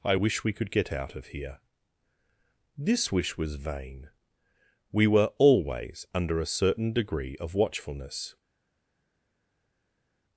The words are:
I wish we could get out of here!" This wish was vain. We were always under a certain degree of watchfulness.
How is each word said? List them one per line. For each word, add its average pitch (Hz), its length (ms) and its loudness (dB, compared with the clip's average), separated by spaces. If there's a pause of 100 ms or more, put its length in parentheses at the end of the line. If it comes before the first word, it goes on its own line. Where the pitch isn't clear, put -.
I 98 120 2
wish 98 300 0
we 107 100 0
could - 180 -6
get 101 220 2
out 67 200 -6
of 65 140 -12
here!" 69 300 -10 (1200)
This 190 340 0
wish 90 240 0
was 78 200 -4
vain. 69 520 -10 (840)
We 107 160 6
were 104 300 6
always 71 760 4
under 82 260 0
a 78 120 -4
certain 110 420 0
degree 76 440 -4
of 85 160 -8
watchfulness. - 840 -4 (2000)